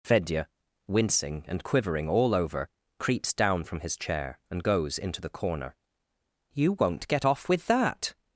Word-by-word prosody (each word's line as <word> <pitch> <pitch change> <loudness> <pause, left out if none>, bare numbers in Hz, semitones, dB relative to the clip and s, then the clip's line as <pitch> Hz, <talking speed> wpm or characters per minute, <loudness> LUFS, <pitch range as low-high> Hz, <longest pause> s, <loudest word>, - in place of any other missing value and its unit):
Fedya, 85 -9 +2 0.4
wincing 90 -8 +2
and 90 - -5
quivering 85 - 0
all 115 +5 +4
over, 85 -4 -1 0.3
creeps - - 0
down 95 -4 +2
from - - -8
his - - -3
chair 70 -4 -4
and 90 -2 -6
goes 85 -9 +1
into - - -5
the - - -7
corner. 70 -6 -5 0.8
"You 150 +6 +3
won't 200 - 0
get 140 -2 +2
off 135 +5 +2
with 180 -1 +2
that!" 240 +2 +2
95 Hz, 160 wpm, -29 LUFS, -, 0.8 s, all